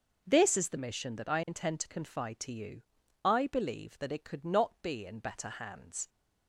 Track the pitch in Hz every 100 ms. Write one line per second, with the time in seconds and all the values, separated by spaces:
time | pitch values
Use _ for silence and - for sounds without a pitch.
0 | _ _ - 285 381 196 170 156 123 -
1 | 131 110 113 156 165 165 165 156 - -
2 | 156 - 113 113 - 113 104 113 _ _
3 | _ _ 185 233 277 262 175 107 165 -
4 | 139 151 - 151 160 196 233 _ 180 123
5 | 92 110 107 - 110 - 110 92 85 -
6 | - _ _ _